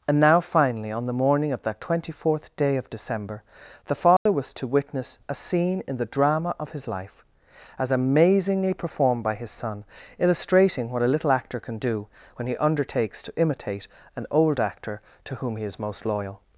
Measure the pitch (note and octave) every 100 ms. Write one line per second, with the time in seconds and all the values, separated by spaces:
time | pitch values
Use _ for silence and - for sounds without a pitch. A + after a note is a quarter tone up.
0 | - D3 D3+ E3+ - E3 C3+ A2+ G#2+ A2
1 | B2 B2 C3 C#3+ D3+ B2+ A2 G#2+ - E3+
2 | E3 - E3 D#3 - - C#3+ C3+ - A2+
3 | - A2+ G#2 G#2+ _ - - - - C#3+
4 | F3 F3+ G#3+ E3 - - B2+ C#3 C3+ C#3
5 | B2 - - C#3+ - F3 F3 F#3 - B2+
6 | A#2 C#3 C#3+ D#3 F3 - D#3 D3 B2 F#2+
7 | F#2+ - _ _ _ - - - B2+ C3
8 | C3 C#3+ F3 G3 F#3 F#3+ F#3+ F#3 E3 -
9 | C3 A#2+ A2 G#2 A#2 - A2+ G#2 - -
10 | - - F3 F3 - F#3 F#3+ C#3+ A#2 B2
11 | A#2+ D3+ D#3 C3 - A#2+ - A2+ B2+ A2
12 | G2+ - - - A#2+ A#2+ D3+ D3+ C3+ C3+
13 | A2 - - - E3 C#3 - G2+ - -
14 | - - A#2 D3+ D#3+ C#3 G#2 - - G#2
15 | _ _ - B2+ B2+ A2 G#2 - G#2+ G#2
16 | A2 G#2 G2 G2 _